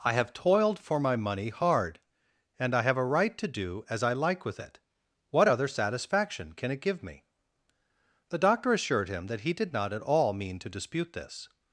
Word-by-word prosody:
"I 120 - +3
have 120 0 +1
toiled 210 +2 +4
for 155 -2 -1
my 130 -3 +2
money 105 -1 -3
hard, 120 - +1 0.6
and 125 0 -1
I 125 - +5
have 130 +1 +3
a 130 - +1
right 195 - +2
to 215 - -3
do 100 - -7
as 115 -1 -3
I 120 0 +3
like 165 +8 -1
with - - -6
it. - - -14 0.5
What - - +6
other 140 - +4
satisfaction 125 - -2
can 125 +9 -5
it 135 0 -5
give 195 -2 -2
me?" 70 -2 -15 1.0
The 170 -1 -4
doctor 235 +6 +4
assured 100 - +1
him 95 -2 -6
that 115 -1 -6
he 170 - 0
did 215 +1 -4
not 100 0 -2
at 105 +1 -5
all 145 -4 +3
mean 95 -2 -7
to - - -10
dispute 165 - -5
this. - - -11
130 Hz, 205 wpm, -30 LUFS, -, 1.0 s, What